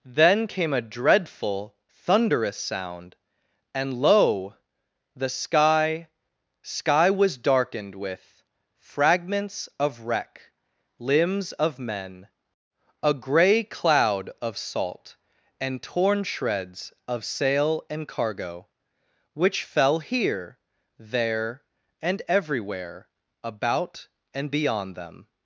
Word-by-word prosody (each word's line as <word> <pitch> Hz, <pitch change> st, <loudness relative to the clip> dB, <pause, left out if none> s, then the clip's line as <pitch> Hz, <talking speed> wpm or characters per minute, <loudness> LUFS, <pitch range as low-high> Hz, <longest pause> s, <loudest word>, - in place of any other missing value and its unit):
Then 170 Hz, -, +5 dB
came 170 Hz, -7 st, -2 dB
a 125 Hz, -, +2 dB
dreadful, 110 Hz, -, +1 dB
thunderous 185 Hz, -, +1 dB
sound, 90 Hz, -1 st, -6 dB, 0.6 s
and 135 Hz, -2 st, -3 dB
lo! 105 Hz, -, +4 dB, 0.6 s
the 130 Hz, 0 st, -3 dB
sky 155 Hz, +4 st, +2 dB, 0.6 s
sky 160 Hz, +6 st, +3 dB
was 195 Hz, -6 st, +2 dB
darkened 120 Hz, -6 st, 0 dB
with 95 Hz, -1 st, -10 dB, 0.4 s
fragments 190 Hz, +7 st, 0 dB
of 140 Hz, -5 st, -1 dB
wreck, 115 Hz, +1 st, -5 dB, 0.4 s
limbs 170 Hz, +9 st, +1 dB
of 155 Hz, -2 st, -1 dB
men, 100 Hz, -6 st, -8 dB, 0.7 s
a 150 Hz, -1 st, +4 dB
grey 165 Hz, -, +4 dB
cloud 145 Hz, -, +2 dB
of 115 Hz, -3 st, -5 dB
salt -, -, -6 dB, 0.4 s
and 130 Hz, -1 st, -4 dB
torn 200 Hz, +3 st, +1 dB
shreds 95 Hz, -, -4 dB, 0.2 s
of 120 Hz, -2 st, -4 dB
sail 145 Hz, +5 st, +1 dB
and 155 Hz, 0 st, -7 dB
cargo, 90 Hz, -5 st, -5 dB, 0.7 s
which 190 Hz, +5 st, +2 dB
fell 145 Hz, +4 st, +3 dB
here, 160 Hz, -, -2 dB, 0.4 s
there, 115 Hz, +2 st, -2 dB, 0.4 s
and 180 Hz, +4 st, -2 dB
everywhere 115 Hz, -, -2 dB, 0.4 s
about 115 Hz, -2 st, -3 dB, 0.3 s
and 140 Hz, +2 st, -4 dB
beyond 110 Hz, -, -1 dB
them. 85 Hz, -2 st, -14 dB
135 Hz, 100 wpm, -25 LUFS, 105-165 Hz, 0.7 s, Then